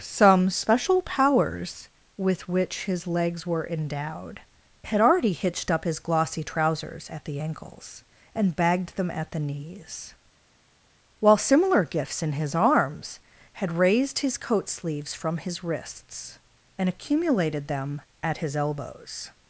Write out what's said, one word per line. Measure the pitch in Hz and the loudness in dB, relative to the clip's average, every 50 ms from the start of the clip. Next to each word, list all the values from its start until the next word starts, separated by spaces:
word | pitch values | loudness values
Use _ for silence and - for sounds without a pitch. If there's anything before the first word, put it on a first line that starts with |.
| - | -14
Some | - - - 220 196 190 185 185 190 | -12 2 6 8 8 8 8 4 2
special | - - - - 220 254 - - 370 370 - | 0 -2 2 2 2 2 4 2 2 2 0
powers | - - - 269 277 285 226 156 - 170 175 175 - - - - - _ _ _ _ _ | -2 0 2 4 4 4 4 2 2 -2 -6 -8 -8 -10 -14 -18 -20 _ _ _ _ _
with | - 190 190 180 - - - | -2 0 0 0 -2 -4 -2
which | 175 185 185 - - - - | 0 0 0 -2 -4 -8 -4
his | - 185 175 - | -4 -4 -4 -2
legs | 180 170 170 170 175 170 170 - | -2 0 0 0 0 -2 -4 -4
were | 175 170 160 - - | -4 -2 -2 -2 -4
endowed, | 170 156 156 143 143 143 147 156 160 175 185 170 190 - - _ _ _ _ _ _ _ - | -4 -4 -4 -4 -4 -6 -6 -6 -8 -10 -12 -12 -14 -16 -18 _ _ _ _ _ _ _ -8
had | - 220 202 | 0 4 6
already | 220 254 349 370 262 214 170 | 8 8 8 6 4 2 0
hitched | - - 180 175 - - - | 2 -2 -2 -2 -2 -2 0
up | 170 160 - | 0 0 0
his | 170 156 - | -2 -4 -4
glossy | _ - 165 160 160 - - 170 151 | _ 0 2 2 2 0 -2 -8 -8
trousers | - - 165 156 160 160 151 - - - 147 - - | -4 -2 2 2 2 2 0 -6 -10 -12 -12 -12 -12
at | 165 156 _ | -12 -10 _
the | - 143 143 | -8 -6 -4
ankles, | 151 160 156 - - - - - - - - - _ _ _ _ _ _ | -4 -6 -6 -8 -12 -16 -16 -18 -18 -18 -20 -20 _ _ _ _ _ _
and | _ - 208 185 151 | _ 0 0 2 2
bagged | - 170 170 180 185 185 - - | 2 2 2 2 2 -2 -6 -4
them | - 180 175 | -4 -4 -2
at | - 156 165 - | -4 -6 -6 -6
the | - 160 | -4 -4
knees; | 151 143 143 143 143 160 180 202 - - - - - - - _ _ _ _ _ _ _ _ _ _ _ _ _ _ _ _ _ _ _ _ _ | -4 -4 -4 -6 -10 -12 -14 -16 -16 -16 -16 -16 -16 -18 -20 _ _ _ _ _ _ _ _ _ _ _ _ _ _ _ _ _ _ _ _ _
while | 214 208 214 | 6 6 6
similar | 185 - - 269 302 370 381 370 233 165 | 6 6 4 4 6 6 6 4 2 2
gifts | - - 156 139 - - - 165 | 2 -2 -4 -4 -4 -6 -4 -4
in | 156 | -2
his | 143 143 156 143 151 | -2 -2 -4 -2 0
arms | 165 185 247 302 226 147 135 151 151 - - - - _ _ _ _ - _ | 2 4 4 4 4 2 0 -6 -12 -14 -16 -16 -18 _ _ _ _ -20 _
had | _ - 202 170 165 | _ -6 -6 -4 2
raised | 170 185 185 208 247 269 269 - - | 4 4 4 4 4 2 0 -2 -2
his | - 269 - | -2 -2 -4
coat | - - - 240 196 - | -4 -2 0 0 0 0
sleeves | - - - - 170 151 147 147 - - | -2 -10 -6 -4 -4 -4 -4 -6 -8 -10
from | - - 160 170 | -4 -4 -4 -4
his | 165 - 180 175 - | -2 -6 -8 -8 -6
wrists | - 170 160 131 - - - - - _ - - - - - - _ _ _ _ _ _ _ - | -4 -4 -4 -4 -6 -12 -16 -16 -18 _ -16 -16 -16 -16 -18 -20 _ _ _ _ _ _ _ -2
and | 190 185 | -2 -2
accumulated | 180 - - - 294 311 349 339 262 196 170 156 147 147 143 | -2 -4 -2 0 0 2 4 2 2 2 2 0 0 -4 -4
them | 143 147 135 135 139 143 143 - _ _ _ - | -4 -4 -4 -4 -6 -6 -8 -10 _ _ _ -4
at | 165 156 | -4 -2
his | - 165 147 139 | -2 -4 -4 -2
elbows. | 147 143 147 147 147 123 - - - - - - - - - _ _ _ | 0 -2 -2 -2 -4 -8 -10 -12 -14 -16 -14 -14 -14 -14 -16 _ _ _